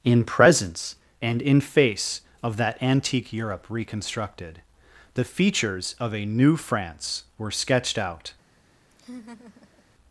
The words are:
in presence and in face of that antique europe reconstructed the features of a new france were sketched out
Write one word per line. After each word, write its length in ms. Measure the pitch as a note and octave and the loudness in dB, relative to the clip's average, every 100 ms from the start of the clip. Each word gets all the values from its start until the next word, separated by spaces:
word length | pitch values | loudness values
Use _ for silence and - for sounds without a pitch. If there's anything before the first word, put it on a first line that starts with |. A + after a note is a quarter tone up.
in 200 | C3 A#2+ | 4 4
presence 720 | A2+ - B2 E3 F#2+ - - - _ _ | 2 6 8 6 -2 -8 -14 -16 _ _
and 200 | A#2 A#2 | -4 -2
in 180 | C#3 C#3 | 4 4
face 640 | C3+ - C3 G2 - - _ _ | 4 4 4 0 -8 -8 _ _
of 140 | A#2+ | -6
that 260 | G#2+ A2 - | -2 -2 0
antique 520 | B2+ C3+ - B2+ - | 0 2 2 -4 -4
europe 320 | A2 A2+ F#2 - | -8 -6 -8 -8
reconstructed 880 | A2+ G#2+ G#2+ - - G#2 - E2+ E2 _ _ _ - - | -8 -6 -8 -8 -8 -8 -10 -16 -16 _ _ _ -20 -8
the 100 | - | -6
features 720 | B2 - G3 G3+ A2 F#2 F2+ - | -4 0 0 2 -4 -4 -8 -8
of 160 | A#2+ | -6
a 100 | G#2 | -6
new 300 | G#2 A2 C#3 | -4 4 4
france 720 | D#3+ - A2 E2+ D2+ - - - - | 4 -2 -4 -4 -12 -10 -10 -12 -12
were 140 | G#2+ | -8
sketched 480 | - - B2+ - - | -6 0 0 0 -6
out 320 | F#2+ E2 - - _ _ _ _ _ _ - B3 A3 A#3 A#3+ A#3+ _ _ _ _ _ | -6 -10 -16 -20 _ _ _ _ _ _ -20 -20 -18 -20 -20 -20 _ _ _ _ _